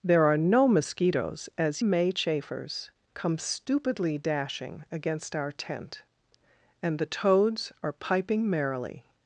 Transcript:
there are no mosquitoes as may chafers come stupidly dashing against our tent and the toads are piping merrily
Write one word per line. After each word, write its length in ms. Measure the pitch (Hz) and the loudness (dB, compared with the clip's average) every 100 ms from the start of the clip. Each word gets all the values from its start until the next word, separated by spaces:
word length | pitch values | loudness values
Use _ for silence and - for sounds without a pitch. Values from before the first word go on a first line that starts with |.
there 220 | 180 170 | 4 6
are 120 | 151 151 | 6 4
no 300 | 170 240 269 | 4 6 6
mosquitoes 800 | 185 147 - 180 147 80 - - - | 4 2 0 0 2 -2 -8 -12 -2
as 240 | 160 151 | -2 0
may 280 | 220 175 180 | 0 2 2
chafers 800 | 180 170 156 - 135 135 - - _ _ | 0 -2 -2 -4 -10 -8 -10 -12 _ _
come 240 | - 175 160 | -6 -2 -2
stupidly 800 | - - - 285 262 247 170 147 | -4 -8 -2 -2 -2 -2 -2 -2
dashing 680 | 156 147 139 - 127 - 151 | -2 -2 -2 -6 -10 -12 -10
against 460 | 165 160 160 - 160 | -4 -4 -4 -4 -6
our 160 | 143 | -6
tent 500 | - - 131 139 - _ _ _ _ _ _ _ _ | -8 -8 -8 -8 -14 _ _ _ _ _ _ _ _
and 160 | 175 156 | -4 -2
the 80 | 156 | -4
toads 680 | - 202 190 214 220 - - | 0 4 6 4 0 -10 -8
are 80 | 156 | -8
piping 580 | - - 190 190 220 220 | -8 0 0 2 0 2
merrily 540 | 165 139 131 120 - _ _ | 2 0 -2 -6 -10 _ _